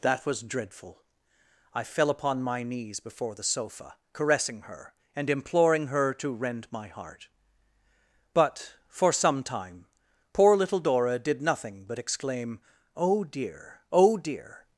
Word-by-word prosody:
That 130 Hz, 0 st, +1 dB
was 135 Hz, -6 st, -3 dB
dreadful. 115 Hz, -3 st, -9 dB, 0.7 s
I -, -, -3 dB
fell 150 Hz, -1 st, +1 dB
upon 140 Hz, -2 st, -1 dB
my 125 Hz, -1 st, -3 dB
knees 120 Hz, -4 st, -7 dB
before -, -, -8 dB
the -, -, -16 dB
sofa, -, -, -3 dB, 0.2 s
caressing 145 Hz, -7 st, +1 dB
her, -, -, -17 dB, 0.2 s
and 145 Hz, 0 st, -4 dB
imploring 160 Hz, +2 st, +3 dB
her 135 Hz, -1 st, +1 dB
to 145 Hz, -3 st, -5 dB
rend 120 Hz, -1 st, -6 dB
my 110 Hz, -2 st, -9 dB
heart; -, -, -16 dB, 1.1 s
but, -, -, +2 dB
for 180 Hz, -2 st, +3 dB
some 140 Hz, -5 st, +3 dB
time, 90 Hz, -6 st, -9 dB, 0.5 s
poor 205 Hz, +1 st, +8 dB
little 195 Hz, 0 st, +1 dB
Dora 125 Hz, -5 st, +2 dB
did 145 Hz, +4 st, -2 dB
nothing 115 Hz, -11 st, -3 dB
but 115 Hz, +4 st, -9 dB
exclaim 120 Hz, -2 st, -4 dB, 0.4 s
Oh 195 Hz, +5 st, +2 dB
dear! 140 Hz, -5 st, -10 dB
Oh 195 Hz, +5 st, +8 dB
dear! 160 Hz, -8 st, -10 dB
135 Hz, 140 wpm, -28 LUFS, 120-155 Hz, 1.1 s, poor